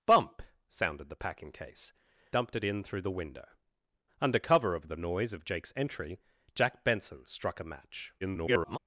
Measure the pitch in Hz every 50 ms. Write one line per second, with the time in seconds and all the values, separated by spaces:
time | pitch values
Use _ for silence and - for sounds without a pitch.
0 | _ - 226 190 113 - - - - - _ _ _ _ - - 98 85 73 71
1 | 73 71 78 _ - 92 78 - 80 73 - - 80 64 - - - - _ _
2 | _ _ _ _ _ _ - 120 123 - - 113 101 101 101 104 98 - - 98
3 | 90 98 92 90 82 73 65 60 - _ - _ _ _ _ _ _ _ _ _
4 | _ _ _ _ 147 135 117 110 - - 165 165 120 98 87 82 78 78 82 80
5 | 85 85 90 92 117 117 104 82 80 - 95 85 - - - 131 139 139 - -
6 | 78 73 92 - _ _ _ _ _ - _ - 123 123 - - _ 123 117 101
7 | - - 82 69 62 - - - - 98 - - 80 82 78 67 - _ - -
8 | - - _ _ 95 95 98 76 82 - - 90 82 - - - _